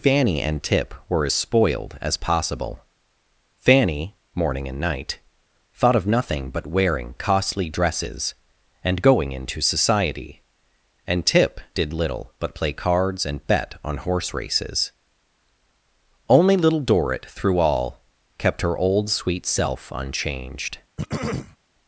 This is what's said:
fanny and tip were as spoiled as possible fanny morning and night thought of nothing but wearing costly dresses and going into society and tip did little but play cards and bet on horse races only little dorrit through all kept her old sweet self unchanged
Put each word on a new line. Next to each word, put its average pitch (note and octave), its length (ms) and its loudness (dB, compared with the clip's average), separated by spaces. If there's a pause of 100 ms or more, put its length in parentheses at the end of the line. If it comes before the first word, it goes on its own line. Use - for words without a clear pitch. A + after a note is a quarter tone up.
fanny C3 380 2
and D2 220 -2
tip - 320 -2 (140)
were D#2 180 0
as C#2 80 -2
spoiled C#2+ 640 0
as - 160 -4
possible D#2 640 -4 (800)
fanny G2+ 580 2 (180)
morning C#2 320 0
and C2+ 140 -8
night D2+ 400 -4 (540)
thought B2 220 2
of F#2 100 2
nothing E2 460 -2
but D#2+ 160 -6
wearing D#2 500 0
costly G2 540 -2
dresses D#2 640 -2 (480)
and F2+ 180 0
going F#2 300 4
into C2 280 -8
society E2+ 840 -2 (640)
and F2+ 180 0
tip - 360 2 (140)
did D#2 180 0
little C#2 480 -4
but E2 160 -6
play D2+ 160 -2
cards F#2 520 0
and C#2+ 220 -6
bet D#2 280 0 (100)
on D2 140 -4
horse F2+ 360 -2
races - 560 -4 (1400)
only F#3 280 8
little D#3+ 240 4
dorrit E2 460 2
through F#2 340 0
all C2+ 420 0 (340)
kept - 260 0
her F2 140 0
old G2 320 2
sweet - 380 -4
self - 460 -2
unchanged C2 880 -6 (1080)